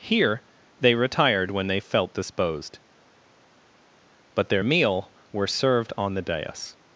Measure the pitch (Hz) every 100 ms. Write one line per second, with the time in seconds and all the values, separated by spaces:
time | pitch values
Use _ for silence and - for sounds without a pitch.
0 | - 226 131 110 - _ _ _ 123 117
1 | 127 - 143 101 92 98 95 95 - 117
2 | 92 - 92 - 87 78 - - _ _
3 | _ _ _ _ _ _ _ _ _ _
4 | _ _ _ - 98 101 107 170 123 95
5 | - _ _ 104 98 - 135 123 113 -
6 | 101 95 87 80 - - - - _